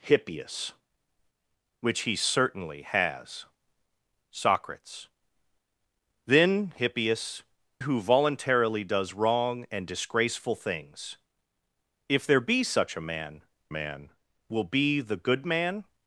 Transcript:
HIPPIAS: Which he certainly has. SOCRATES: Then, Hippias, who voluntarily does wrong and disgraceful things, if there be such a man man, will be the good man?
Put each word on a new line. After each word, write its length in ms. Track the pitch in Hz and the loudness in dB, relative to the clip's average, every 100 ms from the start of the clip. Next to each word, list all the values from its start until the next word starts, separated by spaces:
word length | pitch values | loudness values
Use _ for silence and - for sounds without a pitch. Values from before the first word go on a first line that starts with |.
HIPPIAS: 720 | - 147 - 78 - - - - _ _ _ _ _ _ _ _ _ _ | 6 4 4 -10 -10 -10 -10 -14 _ _ _ _ _ _ _ _ _ _
Which 200 | 117 113 | -2 0
he 140 | - | -2
certainly 680 | 98 - - 127 101 82 73 | -2 0 2 0 -2 -10 -10
has. 640 | - 101 87 67 62 - - _ _ _ _ _ _ _ _ | -2 0 0 -2 -14 -16 -18 _ _ _ _ _ _ _ _
SOCRATES: 800 | - 113 95 - 71 - - - _ _ _ _ _ _ _ _ _ _ _ | 0 2 2 0 -14 -14 -18 -18 _ _ _ _ _ _ _ _ _ _ _
Then, 480 | - 143 175 196 196 | 4 6 6 2 -2
Hippias, 680 | - 120 120 110 113 - - _ _ _ _ | -2 -2 0 0 0 -4 -12 _ _ _ _
who 240 | 143 127 | -2 -2
voluntarily 840 | 98 127 147 143 - 123 113 110 | 4 6 6 0 0 2 2 0
does 300 | 95 101 95 | -2 -2 -2
wrong 540 | 95 110 120 123 123 - | 0 2 2 0 -4 -8
and 160 | 104 87 | -8 -6
disgraceful 680 | 90 - 117 117 - - 107 | -8 -2 0 0 -2 -6 -4
things, 600 | 104 85 73 73 - - _ _ _ _ _ _ _ _ - | -4 -6 -8 -16 -16 -16 _ _ _ _ _ _ _ _ -2
if 180 | 139 - | -2 4
there 160 | 139 | 4
be 220 | 127 247 | 4 0
such 340 | 247 - - - | 2 0 0 -4
a 100 | 80 | -6
man 360 | 80 76 76 _ _ _ | -8 -8 -14 _ _ _
man, 380 | 78 73 69 73 _ _ _ _ | -8 -6 -10 -16 _ _ _ _
will 140 | 110 | -4
be 380 | 90 135 143 147 | -2 0 0 -2
the 160 | 113 101 | -2 -4
good 280 | - 131 | 0 0
man? 400 | 165 165 175 202 - _ | 0 -2 -2 -6 -12 _